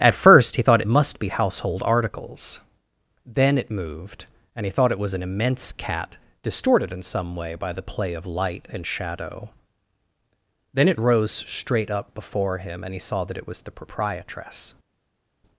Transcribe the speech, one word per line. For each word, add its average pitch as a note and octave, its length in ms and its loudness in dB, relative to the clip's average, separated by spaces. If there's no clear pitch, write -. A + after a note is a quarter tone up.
At A#2 140 6
first F3 400 10
he A#2+ 80 2
thought A#2 180 6
it G2 60 -2
must C#3 320 4
be G#2 80 -2
household F#2+ 580 -2
articles. - 720 -2
Then C3+ 360 2
it - 100 -6
moved, F2 560 -8
and A2+ 100 -6
he G2 60 -4
thought B2+ 200 2
it G2+ 80 -2
was G2+ 140 -2
an F#2 80 -4
immense G#2 500 0
cat, - 460 -8
distorted D3 500 -2
in F#2 120 -8
some F2 320 -4
way E2 180 -6
by F2+ 180 -6
the F2 120 -8
play F#2 320 -6
of E2 100 -10
light F2+ 460 -4
and F2 140 -10
shadow. F2 680 -8
Then C3+ 140 4
it C3+ 100 2
rose A2+ 340 4
straight - 600 -2
up G#2 240 -6
before G2 420 -4
him F2+ 260 -10
and F#2 120 -8
he F#2 40 -8
saw F#2 260 -2
that F#2 120 -8
it - 80 -10
was - 160 -10
the - 100 -16
proprietress. - 1000 -8